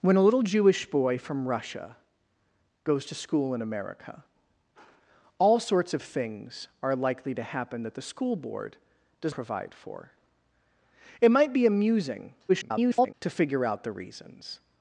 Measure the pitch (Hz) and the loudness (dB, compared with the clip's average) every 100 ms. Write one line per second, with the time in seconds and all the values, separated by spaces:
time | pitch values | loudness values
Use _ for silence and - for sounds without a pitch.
0 | 180 190 196 254 214 214 196 - - 143 | 4 6 6 4 2 6 6 4 0 0
1 | 127 127 - 139 127 117 - - 87 117 | 0 -2 -4 -6 -2 -4 -4 -14 -14 -18
2 | _ _ _ _ _ _ _ _ - 139 | _ _ _ _ _ _ _ _ -2 -2
3 | - - - 160 135 123 110 107 98 - | -2 -14 -2 -2 0 -4 -6 -6 -8 -12
4 | - - _ _ _ _ _ _ - _ | -16 -20 _ _ _ _ _ _ -20 _
5 | _ _ _ _ 196 233 - 185 175 147 | _ _ _ _ 2 2 2 -2 0 -6
6 | - 143 113 107 113 - - _ 131 131 | -6 -8 -6 -10 -14 -16 -18 _ -4 -2
7 | 131 131 139 123 113 139 123 120 113 135 | -2 -4 -8 -8 -8 -8 -8 -8 -8 -10
8 | - - 254 208 117 104 107 - _ _ | -14 -8 -6 -6 -8 -10 -10 -14 _ _
9 | _ _ 160 143 117 101 - - - 50 | _ _ -8 -8 -8 -8 -8 -14 -16 -16
10 | - _ _ _ _ _ _ _ _ _ | -16 _ _ _ _ _ _ _ _ _
11 | - - 233 247 - 254 240 202 214 226 | -20 4 6 6 4 4 4 4 2 2
12 | 139 98 95 _ - 185 - 156 247 240 | 0 -8 -12 _ 0 0 2 0 2 2
13 | 262 - 175 - 156 135 120 104 117 95 | 0 0 -6 0 0 2 0 -2 -6 -10
14 | 92 - - 92 - - _ _ | -12 -16 -20 -20 -20 -20 _ _